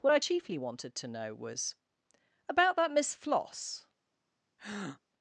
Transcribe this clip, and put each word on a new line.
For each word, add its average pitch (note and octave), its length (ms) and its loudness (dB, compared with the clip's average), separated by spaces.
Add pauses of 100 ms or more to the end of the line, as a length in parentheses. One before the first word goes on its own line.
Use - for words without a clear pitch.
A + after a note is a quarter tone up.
What C#4 120 8
I D4 100 8
chiefly D4 420 0
wanted B2 380 -6
to C3+ 100 -8
know A2+ 260 -6
was" A#2 420 -8 (720)
"About F4 280 4
that E4 140 2
Miss D4 240 2
Floss?" - 720 -4 (1300)